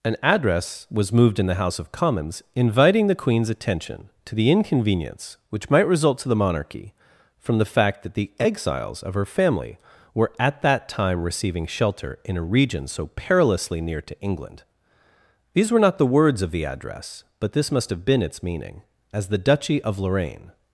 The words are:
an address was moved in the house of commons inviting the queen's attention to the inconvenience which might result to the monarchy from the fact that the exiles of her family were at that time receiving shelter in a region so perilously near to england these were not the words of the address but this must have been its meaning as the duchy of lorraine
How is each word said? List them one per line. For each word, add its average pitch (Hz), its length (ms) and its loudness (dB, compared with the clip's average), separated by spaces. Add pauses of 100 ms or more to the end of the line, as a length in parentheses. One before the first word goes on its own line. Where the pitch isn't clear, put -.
an 113 200 -2
address 135 640 -2
was 101 220 -2
moved 117 260 4
in 101 80 0
the 90 160 -2
house 90 160 -2
of 80 140 -10
commons 90 500 -4 (140)
inviting 135 500 4
the 196 160 0
queen's 113 300 2
attention - 580 -6 (160)
to - 80 -12
the 110 160 4
inconvenience 117 880 0 (140)
which - 180 -8
might 170 180 6
result 151 320 2
to - 100 -8
the 117 60 2
monarchy 87 600 -2 (420)
from 113 220 -2
the 107 100 2
fact 101 320 0
that - 140 -12
the 104 240 -4
exiles 65 640 -2
of 92 100 -8
her 101 140 -2
family 107 500 -2 (360)
were 110 260 0
at 135 220 0
that - 260 0
time 92 340 -2
receiving 85 440 -4
shelter 95 580 -4
in 92 140 -4
a 85 40 -4
region 87 460 0
so 76 200 -8
perilously 107 760 0
near 82 180 -4
to - 220 -14
england 90 420 -6 (880)
these 214 180 2
were 233 100 4
not 196 180 4
the 147 80 6
words 135 360 4
of 85 100 -4
the 82 120 -2
address 62 600 -10 (140)
but 104 140 -2
this 147 180 0
must 135 200 -2
have 92 160 -6
been 131 160 4
its 80 220 -6
meaning 80 380 -8 (300)
as 98 160 -6
the 104 100 0
duchy 143 440 2
of 98 180 -4
lorraine 92 520 -2 (220)